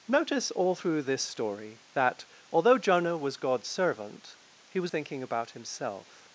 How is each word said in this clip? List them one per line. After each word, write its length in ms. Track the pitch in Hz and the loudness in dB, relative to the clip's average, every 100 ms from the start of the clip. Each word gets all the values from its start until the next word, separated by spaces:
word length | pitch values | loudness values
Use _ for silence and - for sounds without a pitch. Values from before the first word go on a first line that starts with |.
| - | 2
Notice 440 | 277 302 262 - | 0 2 -2 -2
all 240 | - 180 | 0 0
through 280 | 180 185 156 | 0 0 0
this 180 | 135 131 | 0 -2
story 600 | - - 110 104 107 113 - | -4 -4 -4 -4 -10 -18 -6
that, 320 | - 127 - - - - | 2 2 0 -16 -20 -2
although 260 | 165 190 254 | 4 6 6
Jonah 400 | 196 175 175 170 | 6 4 4 0
was 200 | 139 131 | -2 -2
God's 300 | 135 127 - | 0 0 -2
servant, 680 | - 180 110 104 123 - - - - - | 0 0 0 -8 -12 -20 -20 -20 -20 -6
he 100 | 190 | -4
was 120 | 175 | -2
thinking 360 | 165 143 143 | -4 -4 -8
about 280 | 127 117 117 | -4 -4 -4
himself. 760 | 120 113 - 127 98 - - - | -10 -12 -8 -6 -6 -12 -20 -20